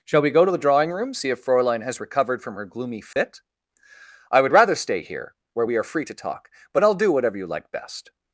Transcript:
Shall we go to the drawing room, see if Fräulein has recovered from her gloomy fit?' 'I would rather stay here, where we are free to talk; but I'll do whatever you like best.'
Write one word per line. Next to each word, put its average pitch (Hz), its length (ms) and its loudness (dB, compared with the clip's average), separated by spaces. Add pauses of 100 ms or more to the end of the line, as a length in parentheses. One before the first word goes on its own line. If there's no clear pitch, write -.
Shall 156 160 2
we 147 100 0
go 160 140 6
to 190 60 0
the 175 60 -2
drawing 143 340 2
room, 226 220 -6
see 139 160 -6
if 123 140 -4
Fräulein 123 400 0
has 120 160 -8
recovered 127 420 -2
from 107 140 -12
her 101 100 -10
gloomy 113 360 -10
fit?' - 400 -4 (880)
'I 131 100 6
would 135 100 0
rather 196 240 6
stay 98 260 -4
here, - 340 -12 (180)
where 117 120 -2
we 113 120 -2
are 107 80 0
free 151 220 -6
to 104 80 -16
talk; - 360 -12 (220)
but 175 120 2
I'll 208 100 4
do 190 180 0
whatever 120 260 0
you 92 80 -8
like 78 260 -10
best.' - 400 -14 (220)